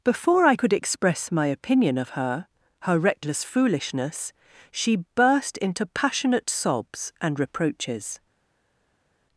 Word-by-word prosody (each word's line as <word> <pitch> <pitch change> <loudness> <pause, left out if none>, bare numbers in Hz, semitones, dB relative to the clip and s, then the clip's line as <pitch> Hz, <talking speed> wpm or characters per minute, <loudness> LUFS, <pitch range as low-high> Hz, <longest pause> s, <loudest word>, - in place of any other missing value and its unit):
Before 340 +8 +4
I 275 - +7
could 240 -2 0
express 185 -3 +1
my 155 -4 +1
opinion 145 - +2
of 125 -2 -5
her 130 +6 -4 0.4
her 175 -3 +2
reckless 150 -6 0
foolishness 155 - -1 0.4
she 225 -7 0
burst 265 +3 +4
into 195 +2 -2
passionate 255 +3 0
sobs - - -2
and 150 -4 -2
reproaches. 135 -6 -4
185 Hz, 115 wpm, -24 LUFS, -, 0.4 s, I